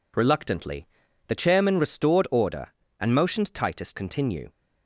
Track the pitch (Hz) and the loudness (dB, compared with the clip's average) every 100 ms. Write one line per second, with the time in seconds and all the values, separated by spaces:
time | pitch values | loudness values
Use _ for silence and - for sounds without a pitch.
0 | _ - 123 147 - 90 - 71 - _ | _ 0 2 2 0 -6 -6 -10 -12 _
1 | _ _ _ 113 170 185 196 190 147 - | _ _ _ 0 4 4 4 2 0 2
2 | 147 180 185 123 95 80 60 _ _ _ | 2 2 2 0 0 -4 -12 _ _ _
3 | 107 127 175 - 202 - 104 - 90 - | 0 2 2 0 -4 -2 -4 -4 -8 -6
4 | 95 - 135 80 60 _ _ _ | -6 -2 -2 -4 -8 _ _ _